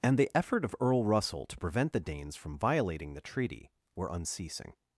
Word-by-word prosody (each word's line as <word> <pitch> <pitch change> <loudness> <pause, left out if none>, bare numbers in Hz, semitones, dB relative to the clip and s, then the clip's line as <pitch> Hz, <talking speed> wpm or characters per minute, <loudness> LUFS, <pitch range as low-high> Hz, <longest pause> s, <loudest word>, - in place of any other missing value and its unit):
And 130 +2 +6
the 140 - +5
effort 235 +7 +3
of - - -5
Earl 125 -2 +5
Russell 105 -1 +2
to - - -11
prevent 135 +6 0
the - - +2
Danes 75 0 -8
from 75 -3 -10
violating 75 -1 +1
the 75 - -11
treaty 125 +5 -4 0.2
were - - -4
unceasing. 85 -2 -5
105 Hz, 195 wpm, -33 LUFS, 75-130 Hz, 0.2 s, And